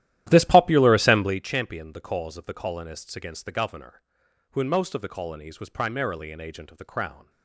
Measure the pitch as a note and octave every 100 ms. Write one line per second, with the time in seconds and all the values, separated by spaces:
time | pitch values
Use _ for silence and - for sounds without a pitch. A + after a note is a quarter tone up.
0 | _ _ - E3 - F3+ F3 D3+ B2+ A2
1 | - A2 G2 F#2+ - C3+ A2+ E2 D#2 D#2
2 | - F#2 D#2+ D#2+ - - F#2+ E2+ E2 D#2+
3 | - - F2 - - F#2 A2 D#2 B1 _
4 | _ _ _ _ _ C#3 C3+ F3+ F3+ C3
5 | G2 - E2+ D#2 D2+ - G#2 - A#2 B2
6 | B2+ E2 D#2 D#2 D#2+ D#2+ D2+ E2+ - -
7 | F#2 - _ _